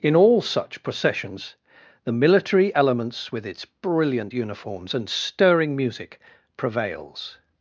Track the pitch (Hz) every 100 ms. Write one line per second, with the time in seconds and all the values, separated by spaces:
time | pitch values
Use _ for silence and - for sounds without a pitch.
0 | 151 160 214 233 - - - - 143 -
1 | 151 - 95 95 - _ _ _ - _
2 | - 117 147 196 - 190 196 147 139 120
3 | 113 - - 117 101 87 - _ 190 160
4 | 151 123 107 123 107 98 - 95 90 127
5 | 104 - - - 190 170 156 139 127 104
6 | 101 - _ _ _ - 123 113 104 78
7 | 71 - - - _ _